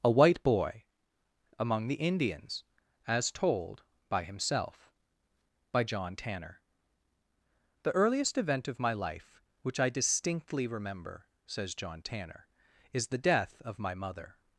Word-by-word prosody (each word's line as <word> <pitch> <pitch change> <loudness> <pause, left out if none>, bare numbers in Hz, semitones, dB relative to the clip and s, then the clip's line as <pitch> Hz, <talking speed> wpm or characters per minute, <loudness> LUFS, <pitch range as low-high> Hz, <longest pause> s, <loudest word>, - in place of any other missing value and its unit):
A 120 - +7
WHITE 145 +9 +9
BOY 115 -3 +2 0.7
AMONG 110 +1 0
THE 140 - 0
INDIANS, 155 - -1 0.4
AS - - +2
TOLD - - -1 0.2
BY - - 0
HIMSELF 100 0 -2 0.8
By 120 - +4
John 95 -5 -4
Tanner 95 -7 -8 1.2
The - - +1
earliest 255 +9 +4
event 140 - +1
of 135 -4 -6
my 120 -2 +2
life 100 - -7 0.2
which 130 -1 -4
I 130 -1 +4
distinctly 145 +1 +2
remember 100 -7 -8 0.2
(says 95 -4 -5
John 80 -3 -8
Tanner) - - -9 0.5
is 120 -2 0
the 130 - -2
death 170 +6 +3
of 115 -9 -10
my 95 -3 -3
mother. 95 0 -9
120 Hz, 130 wpm, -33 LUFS, 100-140 Hz, 1.2 s, WHITE